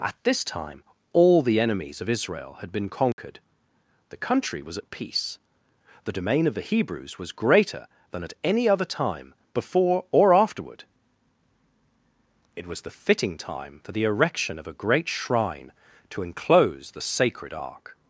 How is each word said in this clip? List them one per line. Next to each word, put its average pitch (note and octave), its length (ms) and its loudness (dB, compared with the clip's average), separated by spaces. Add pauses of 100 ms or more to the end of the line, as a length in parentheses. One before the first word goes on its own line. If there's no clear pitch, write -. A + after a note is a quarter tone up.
At - 220 -6
this B3+ 200 2
time D2 420 -8 (280)
all F3 300 8
the A2+ 180 4
enemies F#2+ 400 0
of F#2 80 -6
Israel D#2 540 -6
had F2 100 -12
been G2+ 160 -4
conquered, A#2 520 -4 (720)
the - 60 -14
country A#3+ 460 -2
was E2 160 -10
at - 140 -12
peace; - 480 -8 (680)
the G#2 80 -4
domain A2 340 0
of B2+ 80 0
the G2 120 -6
Hebrews G2+ 520 -4
was - 220 -12
greater B2 460 2 (240)
than F2+ 120 -8
at E2 120 -10 (100)
any A3+ 240 2
other F#3+ 160 2
time, D#2+ 480 -6 (220)
before F3+ 580 2
or F3+ 220 8
afterward. F2+ 500 0 (1700)
It F2+ 100 -12
was F2 160 -10
the - 80 -12
fitting G#2+ 480 0
time C#2+ 460 -12
for - 80 -14
the G#2+ 120 0
erection G#2+ 540 0
of D#2 100 -12
a E2 60 -12
great C3+ 340 0
shrine F2+ 640 -2 (380)
to - 120 -6
enclose F2 680 2
the C#2+ 100 -16
sacred - 540 -4
ark. C#2 420 -12 (140)